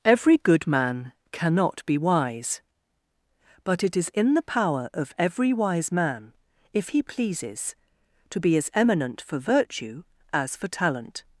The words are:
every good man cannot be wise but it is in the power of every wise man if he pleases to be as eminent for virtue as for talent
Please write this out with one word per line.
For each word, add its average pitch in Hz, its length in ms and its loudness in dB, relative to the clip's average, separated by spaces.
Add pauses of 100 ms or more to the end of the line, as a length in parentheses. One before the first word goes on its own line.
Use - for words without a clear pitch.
every 269 360 6
good 165 260 4
man 127 480 -2 (180)
cannot 170 540 0
be 151 100 0
wise 147 640 -2 (1000)
but 185 200 0
it 190 120 -2
is 175 200 -2
in 233 180 4
the 320 80 2
power 156 540 -2
of 147 200 -6
every 247 380 0
wise 190 380 -2
man 135 420 -2 (400)
if 208 160 -4
he 294 140 0
pleases 165 720 -6 (560)
to - 80 -4
be 165 180 4
as 147 160 -2
eminent 170 480 2
for - 160 -8
virtue 139 680 -2 (300)
as 139 220 -2
for - 120 -8
talent 143 560 -4 (160)